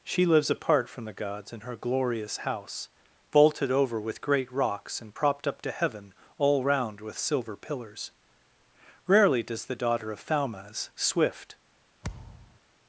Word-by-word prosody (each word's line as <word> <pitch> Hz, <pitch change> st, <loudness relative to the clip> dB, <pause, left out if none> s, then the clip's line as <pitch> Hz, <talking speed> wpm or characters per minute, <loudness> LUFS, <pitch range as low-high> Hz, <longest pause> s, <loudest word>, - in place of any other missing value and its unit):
She 180 Hz, 0 st, +2 dB
lives 155 Hz, -4 st, +5 dB
apart 145 Hz, -6 st, +2 dB
from 120 Hz, -, -10 dB
the 110 Hz, -, -9 dB
gods 100 Hz, +2 st, -7 dB
in 115 Hz, -, -10 dB
her 125 Hz, +2 st, -8 dB
glorious 120 Hz, -3 st, -2 dB
house -, -, -5 dB, 0.4 s
vaulted 150 Hz, -2 st, +6 dB
over 130 Hz, -4 st, +2 dB
with 110 Hz, +1 st, -6 dB
great 135 Hz, -3 st, 0 dB
rocks 125 Hz, -6 st, -2 dB
and 110 Hz, -2 st, -16 dB
propped 145 Hz, +1 st, 0 dB
up 140 Hz, -, -3 dB
to 135 Hz, -, -4 dB
heaven 100 Hz, -4 st, -4 dB, 0.2 s
all 140 Hz, -2 st, +4 dB
round 130 Hz, -7 st, 0 dB
with 110 Hz, 0 st, -10 dB
silver 120 Hz, -8 st, -1 dB
pillars. 120 Hz, -5 st, -8 dB, 0.9 s
Rarely 190 Hz, -, +6 dB
does 115 Hz, -1 st, -6 dB
the 130 Hz, -, -5 dB
daughter 120 Hz, -2 st, -1 dB
of 105 Hz, -, -11 dB
Thaumas, 115 Hz, -9 st, -3 dB
swift -, -, 0 dB
125 Hz, 150 wpm, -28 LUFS, 110-140 Hz, 0.9 s, vaulted